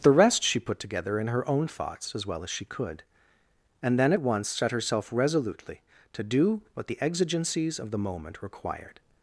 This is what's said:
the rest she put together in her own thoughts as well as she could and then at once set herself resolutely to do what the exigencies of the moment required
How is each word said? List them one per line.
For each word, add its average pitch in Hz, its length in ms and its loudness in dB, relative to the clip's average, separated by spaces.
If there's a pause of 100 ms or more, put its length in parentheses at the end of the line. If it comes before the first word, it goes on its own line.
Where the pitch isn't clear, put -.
the 147 100 8
rest 196 320 6
she - 160 0
put - 200 -4
together 101 400 -4
in 110 80 -2
her 120 200 -2
own 143 200 0
thoughts - 480 -8
as 104 100 -6
well 85 180 -6
as 90 60 -10
she - 160 -8
could 85 380 -8 (800)
and 123 160 4
then 135 140 6
at 196 80 4
once 113 300 0
set - 220 0
herself 110 400 -2
resolutely 123 720 -2 (320)
to 110 100 -8
do 160 400 2 (120)
what 110 120 -8
the - 140 -6
exigencies 165 800 -2
of 110 100 -8
the 107 80 -2
moment 85 420 -4
required 82 600 -10 (220)